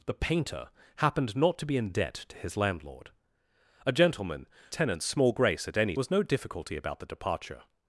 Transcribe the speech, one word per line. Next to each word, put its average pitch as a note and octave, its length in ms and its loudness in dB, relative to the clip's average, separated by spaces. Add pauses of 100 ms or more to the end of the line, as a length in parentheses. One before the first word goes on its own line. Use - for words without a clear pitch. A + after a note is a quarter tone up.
The - 80 -4
painter - 560 -2 (280)
happened C#3 380 0
not D#3+ 240 4
to D#3+ 60 -6
be C#3+ 120 0
in A2 140 0
debt F2 380 -2
to - 80 -18
his - 200 -6
landlord D#2+ 540 -2 (760)
a C3+ 60 2
gentleman G#2 560 2 (220)
tenants G#2+ 360 -2
small B2+ 280 4
grace G#2 340 2
at D#2 100 -4
any G#2+ 200 2
was C3+ 140 -2
no G3 120 2
difficulty F2 540 -4
about D2+ 220 -6
the F2 80 -12
departure. - 560 -6 (260)